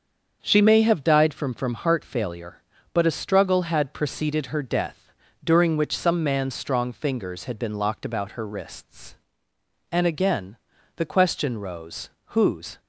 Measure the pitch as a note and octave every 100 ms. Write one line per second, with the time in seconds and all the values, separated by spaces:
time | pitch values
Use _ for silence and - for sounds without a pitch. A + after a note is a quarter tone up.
0 | _ _ _ _ - G#3 G#3 A3 A3 F#3
1 | D3 D3+ D#3 - C3+ A#2+ B2+ A#2 E3 E3
2 | - B2 F#2+ F2 F2 - _ _ _ F3
3 | E3 - - F#3+ F#3+ F#3 E3+ D#3+ C3+ -
4 | D3 - D3+ D3+ C3+ D3+ C3 A#2 F2 -
5 | _ _ _ _ - E3 E3+ D#3 D3+ -
6 | F3 F3 D#3 C#3 C3+ - - B2+ B2 A#2+
7 | D3 B2+ F#2+ F2+ - G#2+ A2 G#2+ G#2 G#2+
8 | A#2+ A2 G2+ - G#2+ G2+ E2 - _ -
9 | - - _ _ _ _ _ _ _ F3
10 | F3 D3+ F#3+ C3 F#2 A2+ _ _ _ -
11 | E3 G3 F#3 - C#3+ A2+ G2 E2+ E2 -
12 | - _ _ A3+ F#3+ E2+ - -